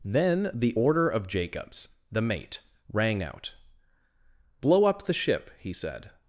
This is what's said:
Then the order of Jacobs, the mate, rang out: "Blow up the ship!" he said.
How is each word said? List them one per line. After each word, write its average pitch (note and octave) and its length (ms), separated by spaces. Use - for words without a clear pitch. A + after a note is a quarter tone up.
Then F3 500
the A#2+ 200
order D#3 360
of G#2+ 180
Jacobs, - 640
the A2 100
mate, A2 400
rang G#2+ 300
out: - 320
"Blow F3+ 240
up G3 220
the F3 80
ship!" - 340
he F#2 140
said. D2+ 400